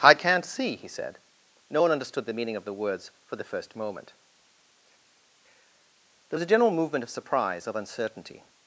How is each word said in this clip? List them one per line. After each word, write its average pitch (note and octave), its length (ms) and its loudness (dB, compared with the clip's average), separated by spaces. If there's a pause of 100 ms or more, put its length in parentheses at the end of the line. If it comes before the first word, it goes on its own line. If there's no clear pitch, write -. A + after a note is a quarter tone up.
I D3 120 12
can't F3 300 0
see!" G#3 360 -4
he - 60 -16
said. - 320 -10 (500)
No D3+ 140 2
one E3+ 80 6
understood C3 360 -2
the A2+ 120 -4
meaning A2+ 180 -4
of G2 100 -8
the G2+ 80 -6
words G2 360 -4 (160)
for - 100 -8
the G#2 80 -10
first - 320 -8
moment. G#2 380 -10 (2250)
There D#3 80 -6
was D#3+ 100 -4
a F3 100 2
general A3+ 160 6
movement D#3 360 0
of - 40 -16
surprise, G2 560 -2
of A2 120 -4
uncertainty. G#2+ 680 -8 (240)